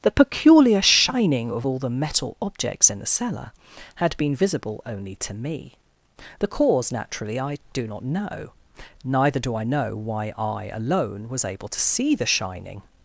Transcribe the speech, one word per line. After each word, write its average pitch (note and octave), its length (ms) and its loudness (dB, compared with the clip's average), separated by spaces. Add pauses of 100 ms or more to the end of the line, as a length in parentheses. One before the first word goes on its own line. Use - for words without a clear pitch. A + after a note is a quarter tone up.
"The G#3+ 60 4
peculiar C4+ 720 8
shining C#3+ 680 2
of A#2 160 -2
all C3 140 0
the B2+ 100 -4
metal C3 520 -2
objects - 480 0
in - 120 0
the - 80 -4
cellar, D#3+ 440 -2 (440)
had E3+ 220 0
been D3 180 2
visible C3 500 -2
only G2 340 -10
to - 120 -6
me. C3 400 -8 (680)
The G3+ 60 2
cause, G3 460 2
naturally A2+ 480 -6
I C#3+ 180 -6 (140)
do B2 140 -2
not G#2+ 180 -10
know; D#3+ 460 -6 (540)
neither C3+ 360 2
do B2 160 -4
I A2 80 -4
know A#2 320 -2
why G#2+ 400 -6
I, G#2+ 380 -4
alone, A2+ 540 -4
was B2+ 180 -4
able G2 240 -8
to - 100 -6
see C#4+ 340 4
the A2+ 120 -2
shining." F#2 560 -4 (220)